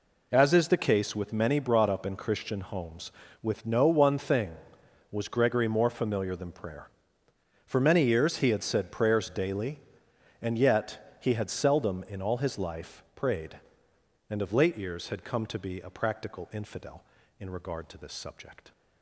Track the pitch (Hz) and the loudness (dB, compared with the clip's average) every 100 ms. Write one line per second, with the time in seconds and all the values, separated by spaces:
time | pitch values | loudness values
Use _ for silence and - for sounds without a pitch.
0 | _ _ _ 123 139 175 - - - 107 | _ _ _ 4 6 4 4 0 4 2
1 | 104 104 101 110 113 147 123 113 107 95 | 2 -4 -4 0 2 2 2 4 4 0
2 | 101 95 - 104 - 101 92 98 85 82 | -4 -6 -2 -4 -2 -8 -6 -8 -8 -12
3 | - - - - 110 107 113 117 151 160 | -16 -18 -20 -6 -4 -4 0 4 4 6
4 | 143 139 - 135 92 80 - - _ _ | 4 4 0 0 0 -8 -20 -20 _ _
5 | _ 104 101 120 120 120 113 110 120 - | _ -6 -4 2 2 4 0 2 0 0
6 | 110 101 95 90 87 - 87 76 - _ | -2 -2 -2 -6 -8 -10 -14 -14 -18 _
7 | _ _ _ _ _ _ _ 131 135 175 | _ _ _ _ _ _ _ 2 4 4
8 | 127 117 156 - 131 104 - 107 90 - | 4 4 2 2 0 2 0 -2 -2 0
9 | 110 110 104 - 95 98 120 151 - _ | 4 4 0 -4 -2 -2 -4 -8 -18 _
10 | _ _ _ _ 117 117 131 110 - - | _ _ _ _ -4 2 4 4 0 -16
11 | - - 131 113 110 - 139 147 117 92 | -20 -4 -2 0 -2 0 2 2 0 -4
12 | 92 101 98 123 135 - 90 82 80 - | -8 -6 -4 -2 -4 -4 -6 -6 -12 -18
13 | _ - 135 92 78 - _ _ _ _ | _ -4 -2 -2 -6 -16 _ _ _ _
14 | _ _ _ 104 92 113 170 135 95 85 | _ _ _ -6 0 2 2 0 -8 -8
15 | - - - 120 110 104 92 92 95 - | -8 -10 -6 -6 -4 -6 -6 -10 -12 -4
16 | 110 104 - - 87 107 101 - 73 76 | -4 -4 -10 -10 -10 -10 -10 -12 -14 -18
17 | _ _ _ _ 95 92 92 82 80 101 | _ _ _ _ -10 -8 -8 -8 -10 -16
18 | 76 - 82 - - - - _ _ _ | -14 -12 -14 -14 -20 -20 -20 _ _ _